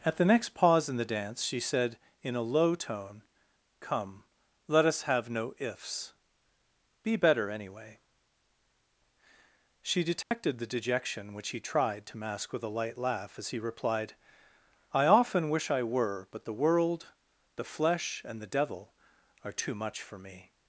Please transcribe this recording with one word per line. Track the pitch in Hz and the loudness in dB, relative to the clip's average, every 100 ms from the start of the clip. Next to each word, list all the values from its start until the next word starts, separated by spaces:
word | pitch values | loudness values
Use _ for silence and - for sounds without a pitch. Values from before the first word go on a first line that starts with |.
At | 165 - | -2 4
the | |
next | 180 233 226 | 6 6 4
pause | - 180 165 147 | 4 6 6 4
in | 123 | -2
the | |
dance | 113 107 101 120 | 0 -2 -4 -6
she | - 123 | -4 -4
said, | - 131 123 113 _ _ | 0 0 0 -2 _ _
in | 135 | -4
a | 120 | -2
low | 117 147 170 | 2 4 4
tone, | 170 - 104 98 104 _ _ _ _ _ _ | 2 -4 -6 -8 -16 _ _ _ _ _ _
"Come, | - 143 98 98 _ _ _ _ - | -4 -2 -2 -12 _ _ _ _ 2
let | 156 | 4
us | 160 151 | 4 2
have | 147 123 117 | 0 0 0
no | 117 113 - | -4 -4 -6
'ifs.' | 127 92 - - - _ _ _ _ _ _ _ _ _ | -8 -8 -10 -10 -12 _ _ _ _ _ _ _ _ _
Be | 220 | -2
better | 220 165 135 104 | 4 6 6 2
anyway." | 107 98 101 110 107 _ _ _ _ _ _ _ _ _ _ _ _ _ - _ _ _ _ | -4 -8 -14 -18 -20 _ _ _ _ _ _ _ _ _ _ _ _ _ -20 _ _ _ _
She | - 180 | -2 0
detected | 165 170 - 233 156 123 | 2 -2 -4 -2 -2 -4
the | 113 | -4
dejection | 123 110 123 - - 101 | -2 0 0 -2 -8 -10
which | 104 - | -10 -8
he | 117 | -8
tried | - 156 120 107 107 | -2 0 0 -2 -10
to | 113 | -8
mask | 107 104 - | -6 -6 -6
with | 120 | -6
a | 110 | -4
light | 110 113 117 | -4 -4 -2
laugh, | 127 110 101 - | -2 -2 -6 -12
as | - | -8
he | 117 | -6
replied, | 113 - 117 110 110 - _ - _ _ _ _ _ | -6 -4 0 0 -2 -12 _ -20 _ _ _ _ _
"I | 135 147 | 2 6
often | 214 247 185 156 | 6 6 0 0
wish | 156 - | -2 0
I | 135 | 0
were, | 117 127 110 98 98 | 2 2 0 -2 -8
but | 107 - | -10 -8
the | 107 | 0
world, | 151 170 170 170 - _ _ _ _ - | 4 4 2 -2 -10 _ _ _ _ -10
the | 117 | -10
flesh, | - 156 170 - - | 0 0 2 -4 -10
and | - 110 | -10 -10
the | 104 | -4
devil | 139 143 92 101 _ _ _ _ _ | 0 0 -4 -12 _ _ _ _ _
are | 104 | -8
too | - - | -6 -6
much | 107 107 - | -4 -6 -8
for | - 98 | -14 -16
me."' | 98 92 - _ | -16 -18 -20 _